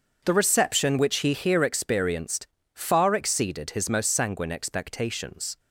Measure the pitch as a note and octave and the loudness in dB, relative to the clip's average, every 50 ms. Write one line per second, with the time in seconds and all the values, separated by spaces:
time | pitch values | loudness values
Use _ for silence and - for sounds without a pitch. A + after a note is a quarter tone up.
0 | _ _ _ _ _ F3+ F3 G3+ G3 - - A#3+ G#3+ - - - - C#3 C#3 C3 | _ _ _ _ _ 2 2 4 4 4 4 4 2 2 2 0 2 2 4 4
1 | C#3+ C#3+ - - - C#3+ C#3+ - - F#3 F#3 F3 D3 B2 - - - - A2+ G2+ | 2 2 2 0 0 0 0 0 0 2 2 4 2 2 0 -4 -2 0 0 2
2 | F#2 F2+ E2+ E2 D#2+ - - - - _ _ _ _ _ _ - - - F#3 E3 | 2 2 0 -2 -4 -6 -8 -8 -8 _ _ _ _ _ _ -12 0 2 4 4
3 | F3+ G3 G#3 G3+ - - - - A#2+ F#2 E2 D#2 D2+ - - G#2+ F#2 - A2+ G#2+ | 4 4 2 0 -2 -2 0 0 0 -2 -2 -6 -10 -6 -6 -4 -2 0 0 0
4 | A2 - - - B2 G#2+ G2 F2+ F2 E2 E2+ - - - - F#2+ F2+ - - - | 0 0 0 0 0 -2 -2 -4 -4 -4 -4 -6 -8 -6 -6 -6 -6 -6 -6 -4
5 | A#2 A#2 - - - - - - - - - _ _ _ | -4 -4 -4 -6 -8 -10 -10 -10 -10 -10 -10 _ _ _